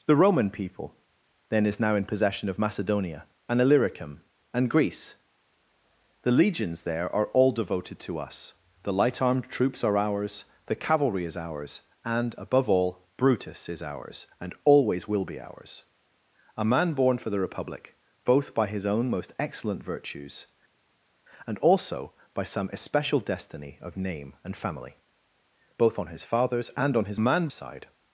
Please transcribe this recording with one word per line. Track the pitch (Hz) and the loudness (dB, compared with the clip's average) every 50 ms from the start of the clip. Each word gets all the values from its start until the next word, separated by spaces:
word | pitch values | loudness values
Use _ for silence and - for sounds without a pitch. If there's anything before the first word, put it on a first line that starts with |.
| _ | _
The | - 151 | 4 6
Roman | 143 180 202 139 131 107 98 | 8 8 6 6 6 2 2
people | - - 98 90 _ - 78 73 _ _ _ _ _ _ _ _ _ _ _ _ | 0 -4 -6 -6 _ -10 -12 -12 _ _ _ _ _ _ _ _ _ _ _ _
then | 110 107 107 | 2 2 4
is | 104 101 - | 2 2 2
now | 110 107 107 | 0 2 2
in | 101 98 | 0 0
possession | - 113 98 107 98 98 - - 98 | -2 0 2 2 2 2 -2 -4 -4
of | 92 | -2
Macedonia, | - 107 104 - - 98 101 104 104 95 87 78 76 - _ _ _ _ - | -2 0 0 0 -2 0 0 0 0 -2 -4 -8 -12 -16 _ _ _ _ 0
and | 120 123 | 2 4
Illyricum, | 127 135 147 139 117 92 - - 85 73 73 85 _ _ _ _ _ _ - | 6 6 6 6 4 2 -2 -6 -12 -12 -12 -16 _ _ _ _ _ _ -2
and | 123 127 120 | -2 0 2
Greece. | 135 160 131 90 - - - - - _ _ _ _ _ _ _ _ _ _ _ _ _ _ _ _ _ _ _ _ _ _ | 4 2 2 2 -2 -4 -6 -8 -10 _ _ _ _ _ _ _ _ _ _ _ _ _ _ _ _ _ _ _ _ _ _
The | 123 | 4
legions | 123 135 175 208 175 - 110 87 82 82 - | 4 6 4 4 2 0 -2 -2 -4 -4 -4
there | 85 80 82 87 - - | -4 -4 -2 -4 -2 0
are | 104 104 | -2 -2
all | - - 131 131 131 | 2 4 4 4 6
devoted | - 117 104 - 101 90 - - 92 - | 4 0 -2 0 -2 -4 -4 -8 -12 -10
to | - - 87 | -8 -6 -6
us, | 78 71 69 - - - - - _ _ _ _ _ - | -6 -6 -6 -6 -8 -8 -8 -12 _ _ _ _ _ -6
the | 104 95 | -2 2
light | 95 107 123 - - | 2 2 2 2 2
armed | 131 123 127 131 - | 2 2 2 0 -2
troops | - - - 127 135 131 - - | -6 -2 0 0 0 0 0 0
are | 110 101 | 2 2
ours, | 101 104 104 101 101 104 104 - - - _ _ _ _ | 2 0 0 -2 -2 -4 -4 -6 -8 -10 _ _ _ _
the | - 110 | -6 -6
cavalry | - - - 160 151 147 127 98 92 87 | -4 0 0 2 2 2 0 0 0 -4
is | 82 80 | -4 -4
ours, | 87 85 85 80 73 73 71 - - _ _ _ _ _ | -6 -6 -6 -6 -6 -6 -8 -8 -10 _ _ _ _ _
and, | 117 117 120 120 120 - | -2 -2 -2 -2 -4 -6
above | - - - 127 135 120 | -10 -4 0 0 0 4
all, | 107 98 92 92 92 90 - _ _ _ | 4 4 4 4 0 -2 -8 _ _ _
Brutus | - 123 139 123 - - - - - - - | 2 4 4 4 2 -2 -10 -6 -6 -6 -4
is | 87 76 80 | -6 -6 -6
ours, | 73 71 65 - 50 - - - _ _ _ | -8 -8 -8 -10 -8 -8 -8 -8 _ _ _
and | 90 90 - _ _ | -10 -10 -10 _ _
always | 147 143 147 131 107 90 90 - | 6 6 6 6 4 0 -2 -2
will | - 104 101 92 | -2 -2 -2 -2
be | 82 80 65 | -4 -8 -12
ours | 58 - - - - - - - - _ _ _ _ _ _ _ _ _ _ _ _ _ _ | -12 -14 -16 -16 -14 -14 -14 -14 -14 _ _ _ _ _ _ _ _ _ _ _ _ _ _
a | 113 107 | -2 0
man | 110 120 143 123 175 151 | 2 2 2 2 0 0
born | 131 131 127 123 | 2 2 2 2
for | 120 - 110 | 0 -2 -4
the | 101 98 | -2 -2
republic, | 95 90 - - 82 78 73 - - - _ _ _ _ _ _ _ | -2 -4 -4 -8 -8 -8 -10 -12 -14 -20 _ _ _ _ _ _ _
both | - 127 143 139 - - | 2 2 2 2 0 -2
by | - 107 | -2 -2
his | 98 107 104 95 | 0 -2 -4 -2
own | 101 104 113 123 127 | 0 0 0 0 0
most | 110 90 90 - - - | -2 -2 -4 -6 -6 -6
excellent | 143 151 - - - 107 98 95 | -4 -2 -4 -4 -2 -2 -4 -4
virtues, | - 92 85 73 - - - 71 71 71 - - - _ _ _ _ _ _ _ _ _ _ _ _ _ _ _ _ - - - - | -6 -8 -8 -8 -8 -10 -10 -10 -12 -10 -10 -12 -12 _ _ _ _ _ _ _ _ _ _ _ _ _ _ _ _ -20 -20 -14 -8
and | - 110 | -8 -6
also | - - 165 190 180 - - - 65 69 - _ _ _ _ _ | 2 4 4 4 4 2 -4 -4 -6 -8 -10 _ _ _ _ _
by | 101 95 | -4 -2
some | - - 107 98 - | -2 -2 -2 -4 -2
especial | - - - - - 147 143 - 147 131 | -2 -2 -2 0 0 0 0 2 0 0
destiny | 104 - 98 90 - - - 73 73 71 80 _ | 0 -2 -4 -4 -6 -8 -8 -12 -12 -14 -14 _
of | - 87 85 | -14 -10 -6
name | 95 95 95 85 73 71 69 73 _ - | -6 -4 -4 -6 -8 -10 -14 -16 _ -12
and | 92 98 | -12 -10
family, | - - 98 80 67 62 64 - _ _ _ _ _ _ _ _ _ _ _ _ _ _ _ _ | -6 -6 -6 -6 -6 -12 -14 -18 _ _ _ _ _ _ _ _ _ _ _ _ _ _ _ _
both | - 117 113 - - | 2 2 4 4 0
on | 90 | -6
his | 80 123 - - | -6 -8 -10 -6
father's | - - 117 127 123 123 120 120 - - | -2 0 0 2 2 0 -2 -4 -4 -2
and | 139 131 143 127 | -2 0 2 2
on | 113 104 | 2 0
his | 95 104 107 | 0 -2 0
man | 110 120 147 180 175 147 | 2 2 2 2 0 -2
side. | - - 69 64 67 67 - _ _ _ _ _ | -4 -6 -8 -10 -12 -14 -16 _ _ _ _ _